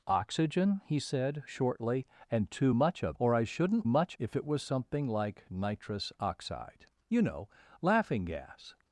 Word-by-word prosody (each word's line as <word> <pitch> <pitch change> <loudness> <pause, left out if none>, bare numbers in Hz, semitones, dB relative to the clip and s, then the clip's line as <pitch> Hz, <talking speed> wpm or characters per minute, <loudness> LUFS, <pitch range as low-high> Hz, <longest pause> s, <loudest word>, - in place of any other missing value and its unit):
"Oxygen," 180 +5 +2
he 150 - -1
said, 140 +1 -1
shortly, 125 0 -1 0.2
"and 110 -5 +1
too 135 -2 +3
much 160 +9 +3
of! - - -2
Or 120 -1 +4
I 115 -1 +4
shouldn't 185 - +1
much 160 +10 +3
if 115 -4 -5
it - - -1
was 150 -2 -1
something 135 +1 -2
like 105 -3 -2
nitrous 100 0 -4
oxide - - -6 0.2
you 235 0 +4
know, 105 - -2 0.3
laughing 190 - +3
gas." 85 - -10
130 Hz, 155 wpm, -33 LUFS, 110-160 Hz, 0.3 s, Or